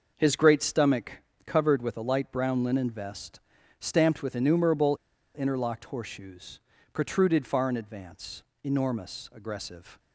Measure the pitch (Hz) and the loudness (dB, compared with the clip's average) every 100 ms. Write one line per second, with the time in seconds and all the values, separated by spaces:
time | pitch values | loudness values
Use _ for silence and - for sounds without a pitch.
0 | _ _ 156 - 156 151 - - 143 127 | _ _ 0 6 6 6 2 2 4 2
1 | - - _ _ - 160 151 135 120 113 | -4 -20 _ _ 0 2 4 2 0 -6
2 | 113 135 131 127 131 127 123 131 123 110 | -2 -2 -2 -4 0 0 0 0 -2 -4
3 | 101 104 - - _ _ _ _ - 170 | -10 -12 -16 -20 _ _ _ _ -2 2
4 | 160 156 135 120 135 170 170 151 147 143 | 2 2 -4 0 2 4 2 2 0 0
5 | _ _ _ - 139 131 120 113 - 131 | _ _ _ -6 -4 -2 -4 -6 -10 -10
6 | 107 - 98 90 - - _ _ _ - | -10 -14 -16 -16 -20 -20 _ _ _ -4
7 | 143 - 190 160 131 135 131 123 104 104 | -2 2 4 4 2 0 0 -2 -6 -12
8 | 90 85 - - _ _ 139 139 131 117 | -14 -16 -16 -18 _ _ -2 0 0 -2
9 | 92 - - 127 107 104 - 87 - - | -6 -14 -18 -12 -8 -8 -10 -14 -18 -20
10 | _ | _